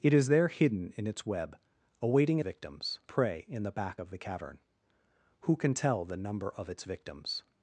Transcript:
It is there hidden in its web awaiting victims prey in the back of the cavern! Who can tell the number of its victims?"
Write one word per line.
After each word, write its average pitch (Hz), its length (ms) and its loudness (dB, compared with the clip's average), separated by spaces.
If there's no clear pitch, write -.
It 147 120 6
is 143 140 6
there 156 200 6
hidden 107 480 2
in 107 120 -4
its - 180 -6
web 82 320 -4
awaiting 143 400 4
victims - 600 -8
prey 98 440 0
in 117 160 -6
the 101 80 -4
back 95 300 -6
of 90 120 -10
the 92 60 -12
cavern! 85 420 -10
Who 165 140 2
can 139 200 0
tell 117 300 0
the 87 120 -6
number 98 340 -4
of 92 180 -10
its - 160 -10
victims?" 76 580 -10